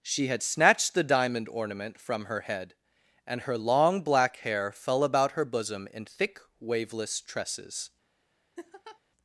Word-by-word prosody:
She 140 -2 -1
had 120 -4 -2
snatched 165 - +6
the 180 - +3
diamond 125 -6 +2
ornament 105 -1 -7
from 105 -1 -5
her - - -5
head, - - -7 0.5
and 125 0 -5
her 125 -2 -3
long 150 - +4
black 135 -6 +3
hair 100 -2 -2
fell 130 +7 -1
about 140 -1 +3
her 155 - -1
bosom 105 -5 -5
in 110 0 -11
thick 195 - -3 0.2
waveless 115 -1 -4
tresses. - - -7
120 Hz, 145 wpm, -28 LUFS, 110-140 Hz, 0.5 s, snatched